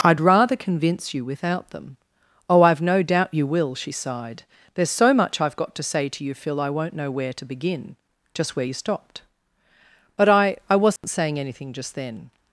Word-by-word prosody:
"I'd 165 -2 +6
rather 195 +10 +6
convince 175 -8 -2
you 135 -3 -5
without 175 +8 -5
them." 135 - -15 0.5
"Oh, 175 -1 +8
I've 165 -2 +6
no 180 +2 +3
doubt 180 0 +1
you 150 -2 +1
will," 150 -3 -1
she - - -7
sighed. 120 -3 -8 0.3
"There's 175 -2 0
so 240 +3 +5
much 215 -8 +2
I've 150 -2 -1
got - - -6
to 155 - -7
say 145 -1 -2
to 145 - -10
you, 140 0 -5
Phil. 145 +2 -6
I 140 -1 -2
won't 160 +3 -4
know 145 -3 -5
where 130 -1 -5
to 130 +2 -12
begin" 155 +7 -6 0.4
"Just 165 -2 -4
where 130 -3 -2
you 125 +1 -5
stopped." 130 - -7 0.9
"But 205 0 +4
I 200 -1 +6
I 195 - +6
wasn't 210 0 +2
saying 155 -5 -2
anything 135 -1 -9
just 130 +1 -9
then. 125 -5 -10
155 Hz, 200 wpm, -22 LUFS, 135-180 Hz, 0.9 s, Oh